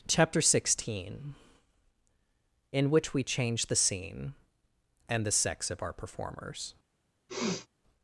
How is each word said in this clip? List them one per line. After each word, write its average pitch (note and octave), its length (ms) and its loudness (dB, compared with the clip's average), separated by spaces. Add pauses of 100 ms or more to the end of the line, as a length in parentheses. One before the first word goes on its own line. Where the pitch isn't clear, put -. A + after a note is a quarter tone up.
Chapter E3 340 4
sixteen A2 920 0 (1400)
In C#3 160 2
which D#3 240 4
we C3+ 100 2
change A#2 440 -2
the B2 80 0
scene, G#2 580 -2 (760)
and A#2 180 0
the G#2 60 0
sex - 400 0
of F2 100 -6
our F2 120 -6
performers. - 800 -10 (1300)